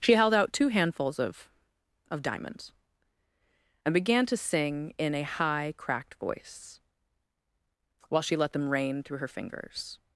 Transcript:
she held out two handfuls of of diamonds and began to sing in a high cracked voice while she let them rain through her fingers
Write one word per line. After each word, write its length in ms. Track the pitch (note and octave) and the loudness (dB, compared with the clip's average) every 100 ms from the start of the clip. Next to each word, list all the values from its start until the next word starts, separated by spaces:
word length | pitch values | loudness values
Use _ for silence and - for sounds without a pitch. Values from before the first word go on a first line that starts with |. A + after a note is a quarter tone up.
she 120 | - | 6
held 200 | A3 A3 | 6 8
out 180 | G#3+ G3 | 6 4
two 180 | - C#4+ | 2 2
handfuls 500 | G#3+ E3+ - C#3 D3 | 4 2 2 -2 0
of 300 | A2 - - _ _ _ _ _ _ | -2 -4 -20 _ _ _ _ _ _
of 120 | D3 | -6
diamonds 500 | C#3 G#2+ - - - _ _ _ _ _ _ _ _ _ _ _ | -4 -6 -10 -14 -18 _ _ _ _ _ _ _ _ _ _ _
and 100 | D3+ | 0
began 320 | E3+ F#3 A#3+ B3+ | 0 2 2 2
to 100 | A#3+ | -2
sing 580 | - E3 D3 D3 D3+ - | 0 0 0 -4 -8 -2
in 160 | D#3 | -2
a 80 | D3 | -2
high 500 | D3 - D#3+ D3 D3+ - | -4 -2 0 0 -4 -6
cracked 380 | - A#2+ - | -4 -4 -4
voice 640 | - F#2+ - - - - - _ _ _ _ _ _ _ _ _ _ _ _ _ | -8 -6 -6 -12 -18 -18 -20 _ _ _ _ _ _ _ _ _ _ _ _ _
while 140 | D#3+ | -2
she 140 | D#3 D#3+ | 0 0
let 160 | D3 | 0
them 160 | D3 C#3+ | 0 0
rain 340 | C#3 C3+ C#3 | 0 0 -4
through 160 | C#3 C#3 | -6 -8
her 100 | C3+ | -6
fingers 680 | - G2 - - - - - _ | -8 -10 -10 -12 -12 -14 -16 _